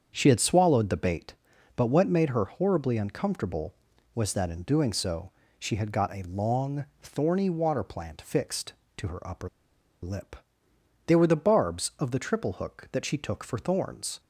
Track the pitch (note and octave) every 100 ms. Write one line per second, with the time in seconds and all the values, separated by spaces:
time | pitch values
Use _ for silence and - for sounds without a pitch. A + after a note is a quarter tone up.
0 | _ - D3+ A#2 - F3+ F3+ B2+ G2+ F#2
1 | F#2 E2 - - _ _ _ - A#2+ D3
2 | G3 F3 D#3 A#2+ G2 - F#3+ F3 C3+ A2+
3 | G2+ - G3+ F#3 F#2+ E2+ D#2 _ _ _
4 | _ - G#2 G#2 F2 E2+ F2 D3+ C3+ F#2
5 | F#2+ E2 F#2 _ _ _ - F#2+ G#2+ G#2
6 | G2+ G2 F2+ F#2+ G#2+ B2+ C#3 C#3+ C#3 _
7 | - - D#3 F#3 G3 E3 D#3+ C#3 F#2+ -
8 | E2 D#2+ - D3 - - - - _ -
9 | F#2+ F2 - F2+ F#2 _ _ _ _ _
10 | F2 G2 - - _ _ _ _ _ _
11 | - E3 E3+ D#3+ G3+ G#3+ F2+ E2+ - -
12 | C3+ B2 - A3 A#2+ - F2 - - C3
13 | - D3 - G2+ - A2+ - F#3 - A1+
14 | - -